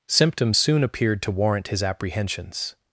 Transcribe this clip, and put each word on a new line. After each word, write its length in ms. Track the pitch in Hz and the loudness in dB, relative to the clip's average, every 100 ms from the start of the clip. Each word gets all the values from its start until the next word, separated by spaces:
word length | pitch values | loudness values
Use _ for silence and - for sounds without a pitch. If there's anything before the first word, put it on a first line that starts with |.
| - | -2
Symptoms 500 | - 160 - 117 | 2 2 4 2
soon 280 | 107 - 151 | 2 4 2
appeared 380 | 131 - 113 104 | 2 0 0 0
to 80 | - | -2
warrant 380 | 95 107 101 - | 0 0 0 -2
his 140 | 98 | -4
apprehensions. 920 | 95 95 95 101 98 - 87 - - - _ | -2 -4 -4 -4 -4 -6 -10 -10 -10 -12 _